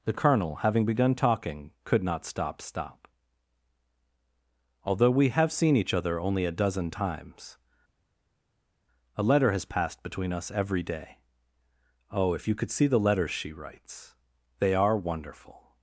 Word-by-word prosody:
The -, -, -2 dB
colonel, 75 Hz, -2 st, +2 dB
having 110 Hz, +1 st, +2 dB
begun 125 Hz, +4 st, +3 dB
talking, 85 Hz, -, -1 dB
could -, -, +1 dB
not 85 Hz, -4 st, -3 dB
stop -, -, -5 dB
stop. -, -, -10 dB, 1.8 s
"Although 100 Hz, +6 st, +4 dB
we 135 Hz, +1 st, +4 dB
have 160 Hz, +4 st, +2 dB
seen 160 Hz, -2 st, +3 dB
each 105 Hz, -8 st, +1 dB
other 85 Hz, -2 st, -1 dB
only 95 Hz, +1 st, -1 dB
a 85 Hz, -1 st, -3 dB
dozen 95 Hz, -4 st, -1 dB
times, 95 Hz, -3 st, -7 dB, 1.6 s
a -, -, 0 dB
letter 135 Hz, -1 st, +5 dB
has 100 Hz, -3 st, -3 dB
passed -, -, -3 dB
between 95 Hz, -1 st, -5 dB
us 85 Hz, 0 st, -5 dB
every 100 Hz, -3 st, -2 dB
day. 80 Hz, -1 st, -9 dB, 0.9 s
Oh, 95 Hz, -3 st, 0 dB
if -, -, -7 dB
you 110 Hz, -, +1 dB
could -, -, -5 dB
see 145 Hz, -, +3 dB
the 120 Hz, -6 st, +3 dB
letters 95 Hz, -6 st, +2 dB
she 75 Hz, -, -5 dB
writes. 80 Hz, -, -15 dB, 0.4 s
They 95 Hz, -1 st, +3 dB
are 100 Hz, +3 st, +4 dB
wonderful." 80 Hz, -7 st, -8 dB
100 Hz, 150 wpm, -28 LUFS, 85-115 Hz, 1.8 s, letter